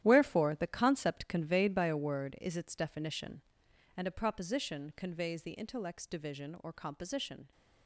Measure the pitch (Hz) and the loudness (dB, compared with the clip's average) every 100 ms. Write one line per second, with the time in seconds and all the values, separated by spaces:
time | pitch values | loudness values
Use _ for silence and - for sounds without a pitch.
0 | 214 262 277 175 147 156 175 - 247 277 | 10 8 8 4 2 2 -4 2 4 4
1 | 175 - - 175 156 180 202 190 170 151 | 2 -2 -4 -2 2 4 4 2 2 2
2 | 147 139 139 - 185 165 - - 160 - | 0 -2 -4 -6 -6 -6 -8 -6 -4 -4
3 | 156 - - - _ _ _ _ _ - | -6 -6 -8 -12 _ _ _ _ _ -6
4 | 185 - 220 - 175 269 - 147 147 - | -6 -2 -2 -2 -4 -4 -4 -6 -8 -8
5 | 190 165 170 165 165 - 214 254 180 - | -8 -4 -4 -4 -8 -10 -8 -6 -8 -8
6 | - 170 147 139 143 170 160 - 156 147 | -10 -8 -6 -8 -10 -10 -12 -10 -10 -10
7 | 175 277 - 139 - _ _ _ | -6 -6 -6 -10 -18 _ _ _